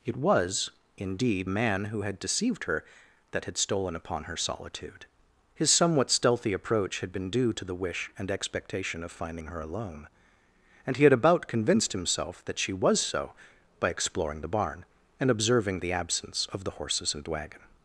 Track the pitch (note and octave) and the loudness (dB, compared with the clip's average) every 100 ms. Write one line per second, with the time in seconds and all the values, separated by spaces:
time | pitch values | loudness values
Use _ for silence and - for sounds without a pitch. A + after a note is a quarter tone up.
0 | - A#2+ D#3+ D#3+ F2+ G2 - _ _ - | -4 0 4 4 2 -2 -6 _ _ -8
1 | G2 F#2+ B2+ F#2+ F#2+ G2 A#2 F#2+ G#2+ A2 | -6 0 0 2 0 0 0 0 -2 -4
2 | G2+ F#2+ F#2 - A#3+ G#3 - D#2 - - | -6 -6 -4 -2 -2 -2 -2 -4 -4 -20
3 | - _ _ F#2 - E2+ - G2+ F#2 E2 | -20 _ _ -6 -6 -4 -2 0 -2 -6
4 | - D#2+ D2+ E2 - - E2+ - - - | -6 -8 -6 -6 -4 -6 -10 -12 -12 -14
5 | - _ _ _ _ - D#3 - E3+ D#3 | -20 _ _ _ _ -2 2 6 6 4
6 | A#2+ - B2+ A#2+ A#2 F#2 - A2+ F2+ - | 4 4 4 4 2 -2 2 0 2 -4
7 | F#2 F#2+ F#2 A2+ B2 - F#2 F2+ F#2 - | -6 -4 -2 2 2 0 -6 -4 -4 -4
8 | - - F#2+ G2 - G2 - G2+ F#2+ E2 | -10 -8 -4 -4 -4 -6 -6 -6 -4 -6
9 | E2+ - E2 E2 D#2 E2 D#2 F#2 G#2+ D2+ | -10 -8 -8 -8 -8 -8 -6 -6 -8 -10
10 | D2+ _ _ _ _ _ _ _ - C3 | -16 _ _ _ _ _ _ _ -6 6
11 | D3 B2+ D3+ F3 - A#2 G#2+ A2+ - G2 | 8 8 6 4 2 0 4 4 2 -2
12 | E2+ - D#2 - - - - F#2+ C#3+ A3 | -2 -2 -4 -8 -8 -6 -4 2 2 2
13 | - D2+ C2+ - - _ _ _ F#2+ - | 0 -4 -6 -12 -20 _ _ _ -2 -2
14 | - G2 D#2 D2+ D#2+ G#2+ F2 C#2 - _ | -4 -2 -4 -4 -2 -2 -2 -4 -18 _
15 | _ _ C3+ A2 A2 B2 G2+ F#2 F2 F2+ | _ _ 2 4 6 4 4 -2 -2 -2
16 | F2 - - - - G2+ F#2+ - D2+ - | -2 -4 -4 -6 -6 -4 -6 -6 -4 -4
17 | E2+ D2+ D#2 D#2 D2 - - _ | -4 -6 -4 -6 -6 -16 -20 _